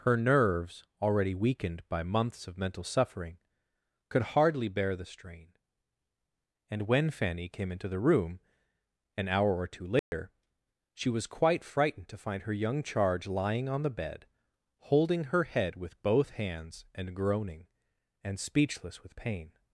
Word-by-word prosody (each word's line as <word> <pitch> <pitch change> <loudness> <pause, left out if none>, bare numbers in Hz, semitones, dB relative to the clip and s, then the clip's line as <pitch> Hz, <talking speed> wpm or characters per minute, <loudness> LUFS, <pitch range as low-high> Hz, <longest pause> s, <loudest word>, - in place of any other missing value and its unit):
Her 120 -1 +5
nerves, 100 - +4 0.2
already 100 -2 +2
weakened 100 -5 -1
by 85 -1 -2
months 110 +7 -1
of 95 0 -12
mental 95 -2 -4
suffering, 90 -6 -1 0.7
could - - +1
hardly 150 -6 +5
bear 95 -1 -1
the 90 0 -11
strain; 85 -2 -17 1.2
and 105 -1 -4
when 140 +6 +4
Fanny 90 -9 -3
came 95 0 -6
into 95 +4 -7
the 95 -1 -4
room, 95 - +4 0.8
an 105 -2 -2
hour 100 +1 +4
or 90 0 -3
two 90 - -13
later, - - -1 0.6
she - - -3
was 115 -3 0
quite 165 +1 +3
frightened 140 - 0
to 110 - -13
find 100 -1 -6
her 110 - -3
young 110 +8 -1
charge 100 -7 +1
lying 105 +7 -1
on 135 +2 -1
the 150 -3 0
bed, - - -7 0.5
holding 165 +4 +3
her 175 +6 +3
head 95 - -1
with 90 -2 -12
both 120 +7 +4
hands 85 -5 -7
and 90 -1 -8
groaning, 95 -4 -2 0.6
and 100 0 -6
speechless 145 +4 0
with - - -20
pain. 90 -9 -6
100 Hz, 155 wpm, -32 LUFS, 90-125 Hz, 1.2 s, Her